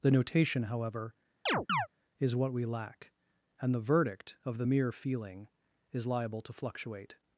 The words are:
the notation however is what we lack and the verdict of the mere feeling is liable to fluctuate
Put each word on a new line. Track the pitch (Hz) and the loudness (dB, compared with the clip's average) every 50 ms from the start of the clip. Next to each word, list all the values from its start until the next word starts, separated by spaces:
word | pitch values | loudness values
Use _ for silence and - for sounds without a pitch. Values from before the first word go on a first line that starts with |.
the | - 139 | 6 6
notation | 135 131 123 - - 165 160 - - 135 113 | 6 6 4 4 4 4 4 4 2 -2 -2
however | 101 117 117 117 113 107 113 110 113 _ _ _ _ _ _ _ - - - - - - 932 740 - _ _ _ _ _ _ | -2 -2 -2 -4 -4 -4 -6 -8 -8 _ _ _ _ _ _ _ -2 -2 -2 0 -2 -2 -2 -2 -4 _ _ _ _ _ _
is | 139 127 120 | 0 0 2
what | 123 131 131 | 2 0 0
we | 127 123 120 | 0 -2 -2
lack | 113 117 113 110 104 - _ - - _ _ _ _ _ _ _ _ _ _ | -2 -2 -4 -6 -8 -12 _ -20 -20 _ _ _ _ _ _ _ _ _ _
and | - 127 127 | 0 0 2
the | 120 | 2
verdict | 110 113 151 170 160 117 95 - - - - _ _ | 2 4 4 4 4 2 -2 -6 -14 -20 -20 _ _
of | 127 117 113 | -6 -4 0
the | 123 | 2
mere | 123 135 139 131 123 | 2 4 4 2 0
feeling | 110 - - 135 131 120 107 98 92 95 104 - _ _ _ _ _ _ _ _ | -2 -4 -4 -4 -4 -4 -6 -8 -12 -14 -16 -18 _ _ _ _ _ _ _ _
is | - 127 110 | -6 -4 -2
liable | 123 123 123 117 110 107 110 | 0 0 0 -2 -2 -6 -8
to | - - | -8 -10
fluctuate | 117 - - 120 - - - 120 107 98 101 - - _ _ _ _ | -10 -8 -8 -8 -8 -8 -10 -10 -10 -10 -12 -16 -18 _ _ _ _